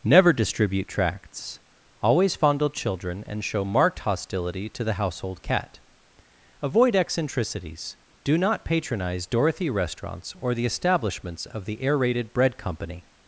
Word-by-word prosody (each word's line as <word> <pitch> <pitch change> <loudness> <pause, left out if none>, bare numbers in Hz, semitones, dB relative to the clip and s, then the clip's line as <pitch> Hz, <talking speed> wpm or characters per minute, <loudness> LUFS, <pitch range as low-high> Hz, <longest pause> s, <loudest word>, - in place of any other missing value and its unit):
Never 175 -1 +9
distribute 105 -5 0
tracts. 95 0 -3 0.4
Always 170 - +5
fondle 145 -1 +3
children 95 -6 -4
and 105 0 -6
show 100 -1 -1
marked 100 0 +3
hostility 95 +2 -3
to 120 - -6
the 110 -1 0
household 95 -2 -4
cat. - - -2 0.9
Avoid 230 - +5
eccentricities. 120 - -2 0.3
Do 150 +3 +3
not 195 +6 +1
patronize 95 - -2
Dorothy 155 - +1
Restaurants - - -4
or 125 -1 0
the 120 +1 -1
establishments 105 - -1
of 110 -4 -9
the 110 +4 -6
Aerated 125 -5 +1
Bread 130 0 +3
Company. 90 0 -8
110 Hz, 130 wpm, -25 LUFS, 95-145 Hz, 0.9 s, Never